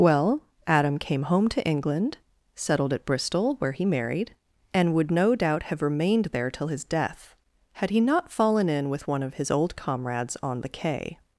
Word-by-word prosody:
Well, 175 - +5 0.3
Adam 145 -3 +4
came 145 -1 -2
home 185 +5 +5
to - - -1
England, 155 - 0 0.4
settled 145 -3 0
at 135 - -2
Bristol, 175 - +1
where 135 - -1
he 180 +7 -3
married, 170 - -1 0.4
and 175 -3 +4
would 160 0 +2
no 190 +8 +5
doubt 165 -8 +1
have 160 -2 -4
remained 175 +8 +2
there 125 0 -1
till 145 +3 -5
his 140 -4 -4
death, 160 -2 -4 0.4
had 195 -1 -3
he 225 +2 +4
not 330 +9 +2
fallen 215 -3 +3
in 145 -3 0
with 140 +1 -5
one 140 -1 -1
of 135 +1 -6
his 145 -1 -3
old 165 +5 +1
comrades 125 -2 -4
on 125 -3 -4
the - - -8
quay. - - -5
155 Hz, 190 wpm, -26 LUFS, 140-190 Hz, 0.4 s, Well